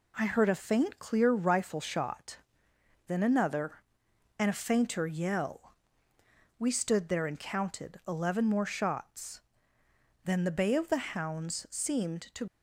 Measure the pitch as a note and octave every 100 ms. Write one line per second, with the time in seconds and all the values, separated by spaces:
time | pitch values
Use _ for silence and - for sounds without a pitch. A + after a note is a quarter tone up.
0 | _ - G#3+ A#3 G#3 F#3 - A3 F4+ -
1 | - A3 A#3+ A#3+ F3+ F3+ - D#3 - E3+
2 | C3 - - - _ _ _ _ _ _
3 | - F3+ G#3+ C4 E3+ D3 D3+ - _ _
4 | _ _ _ - G#3 F#3 - A#3 A#3 F#3
5 | E3 D#3 F3 G3 C#3+ - - _ _ _
6 | _ _ _ _ _ _ A#3 B3 - G#3+
7 | E3 E3+ D#3 D3+ - G3 G3 - - -
8 | - D#3+ E3+ F#3+ A3+ G3+ G3+ - F#3+ D3
9 | - - - - _ _ _ _ _ _
10 | _ _ F3 F3+ F3+ E3 F#3+ C#4+ E4 D4+
11 | - - D#3+ D#3+ E3 - - - - C#4+
12 | E3+ E3 - - A3 _